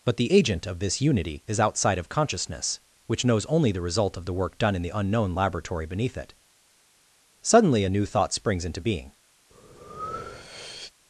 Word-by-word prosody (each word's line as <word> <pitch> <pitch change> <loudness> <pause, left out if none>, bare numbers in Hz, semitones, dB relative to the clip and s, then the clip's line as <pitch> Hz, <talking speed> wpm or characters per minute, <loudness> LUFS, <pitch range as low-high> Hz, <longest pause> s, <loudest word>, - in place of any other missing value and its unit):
But 125 - 0
the 120 +8 0
agent 185 - +5
of 90 -1 -8
this 95 0 -1
unity 105 - 0
is 110 0 -3
outside 105 -2 +3
of 85 - -8
consciousness, 145 -12 -2 0.3
which 115 +2 -1
knows 110 -4 +3
only 155 -6 +3
the 95 -2 -5
result 90 +3 -1
of 90 - -11
the 95 - -5
work 90 -1 -4
done 105 -2 +2
in 85 - -4
the 85 - -6
unknown 100 -2 -1
laboratory 85 -3 -3
beneath 110 +10 -4
it. - - -12 1.1
Suddenly 175 - +6
a - - 0
new 100 +2 0
thought - - 0
springs 90 0 -1
into 85 - -7
being. 115 - -4
100 Hz, 175 wpm, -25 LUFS, 90-115 Hz, 1.1 s, Suddenly